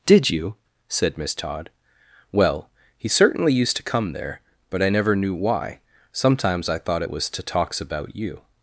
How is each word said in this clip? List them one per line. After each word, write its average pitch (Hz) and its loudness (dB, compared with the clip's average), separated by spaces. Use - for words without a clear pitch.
"Did 180 8
you?" 87 -4
said 80 -2
Miss 76 -6
Todd. 78 -10
"Well, 85 2
he - -8
certainly 165 4
used 123 0
to - -8
come 107 -2
there, 69 -10
but 92 -2
I 95 2
never 104 2
knew 98 0
why. 95 -4
Sometimes 98 0
I 82 -2
thought 85 -4
it 85 -4
was - -6
to - -10
talks - -4
about 76 -8
you." 92 -8